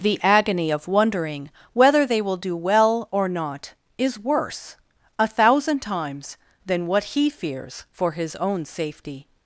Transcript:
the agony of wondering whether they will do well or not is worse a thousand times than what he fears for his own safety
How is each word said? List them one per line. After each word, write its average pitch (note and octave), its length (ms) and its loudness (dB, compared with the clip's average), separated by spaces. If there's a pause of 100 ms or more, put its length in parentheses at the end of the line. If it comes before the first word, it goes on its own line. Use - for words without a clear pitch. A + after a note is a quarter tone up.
the G3+ 220 0
agony F#3+ 480 4
of D3+ 160 -2
wondering F3 640 0 (220)
whether C#4 340 6
they A3+ 160 0
will F#3+ 140 -2
do F3 200 -4
well A3 540 2
or G3 180 0
not D#3 460 -6 (240)
is C4 180 -2
worse A3 580 -6 (440)
a A3 80 4
thousand C4+ 560 4
times D3+ 540 -8 (280)
than F3 220 -2
what G3+ 260 -2
he D4 160 2
fears C3 640 -10
for E3+ 220 -2
his D#3+ 240 -6
own F#3 280 -4
safety D3 600 -10 (180)